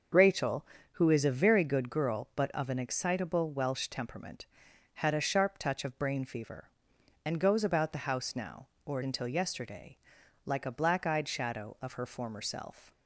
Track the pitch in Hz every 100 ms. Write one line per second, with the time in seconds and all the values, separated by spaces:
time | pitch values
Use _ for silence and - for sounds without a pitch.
0 | _ 170 196 - 123 120 - - _ -
1 | 165 156 139 127 196 220 151 135 123 156
2 | 135 107 - - 139 - 131 127 123 -
3 | 180 180 175 170 160 139 131 131 - -
4 | 117 - 95 - - _ - - _ -
5 | 156 151 - 196 196 - 143 135 135 -
6 | 139 139 131 117 113 160 - _ _ _
7 | _ _ 151 165 190 214 208 165 156 143
8 | 139 127 - 127 95 57 - _ - 139
9 | 135 127 123 147 185 - 117 101 - -
10 | _ - _ _ - 139 135 123 160 180
11 | 165 156 143 - 123 117 107 - 131 -
12 | 123 - 117 104 - - - - - _